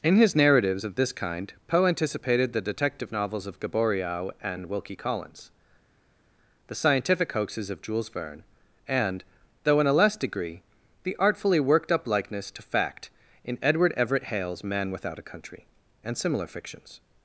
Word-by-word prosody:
In 170 +6 +6
his 225 -6 +7
narratives 130 -11 +6
of 105 -4 -7
this 130 -1 +1
kind 85 0 -6 0.2
Poe 175 +3 +4
anticipated 130 -7 +1
the 110 - 0
detective 125 +4 -3
novels 105 -1 -3
of 100 - -11
Gaboriau 95 -5 -1
and 90 -2 -6
Wilkie 100 -1 -6
Collins, - - -6 1.2
the - - -9
scientific 160 +5 +2
hoaxes 105 -1 -3
of 90 - -7
Jules 110 0 -4
Verne, 75 -8 -9 0.4
and, 105 -9 -1 0.4
though 150 0 +5
in 145 - +3
a 140 - +5
less 210 +7 +5
degree, 85 - -5 0.4
the 185 - -4
artfully 195 -3 +4
worked 150 +5 +3
up 165 -6 +2
likeness 100 -1 -2
to - - -13
fact - - -2 0.3
in 125 0 -5
Edward 160 +5 +4
Everett 125 +2 +1
Hale's 95 -5 -4
Man 100 -1 -2
Without 95 - -7
a - - -13
Country, - - -15 0.4
and - - -5
similar - - -1
fictions. - - -13
115 Hz, 160 wpm, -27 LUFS, 100-150 Hz, 1.2 s, his